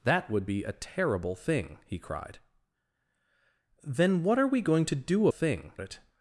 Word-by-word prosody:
That 180 -3 +2
would 105 -2 -2
be 100 0 -3
a 105 - -6
terrible 90 -2 -3
thing," - - -3
he - - -9
cried. - - -10 1.5
"Then 170 +5 +2
what 225 +6 +3
are 270 0 +5
we 265 -3 +1
going 160 -3 +3
to 155 -5 -3
do 195 +7 +3
thing 160 -4 -2
it? - - -11
160 Hz, 165 wpm, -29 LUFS, -, 1.5 s, are